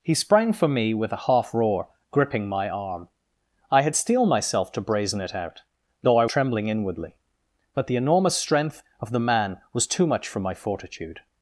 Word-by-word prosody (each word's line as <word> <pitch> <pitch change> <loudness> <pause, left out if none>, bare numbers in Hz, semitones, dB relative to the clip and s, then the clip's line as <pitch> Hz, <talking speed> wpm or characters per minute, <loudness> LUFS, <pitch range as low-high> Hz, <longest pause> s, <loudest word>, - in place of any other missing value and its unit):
He 165 - +1
sprang 215 +7 +4
for 205 -6 +2
me 115 -6 0
with 110 0 -3
a - - -7
half 125 -3 +2
roar, 115 -2 0 0.2
gripping 140 -7 +1
my 100 0 -3
arm. 90 -3 -7 0.6
I 135 0 +6
had 155 +1 -1
steeled 235 +6 +3
myself - - 0
to - - -4
brazen 105 -1 -1
it 90 - -7
out, - - -8 0.4
though 120 -2 +5
I 115 - +6
trembling 115 -4 0
inwardly; 95 -6 -5 0.6
but - - -2
the 125 - 0
enormous 175 +7 +3
strength 150 -3 0 0.2
of 120 -1 -9
the 125 - 0
man 110 -6 0
was 120 -1 +2
too 180 +8 +1
much - - -1
for - - -6
my 95 -2 -4
fortitude. 80 0 -8
120 Hz, 190 wpm, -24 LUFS, 105-150 Hz, 0.6 s, I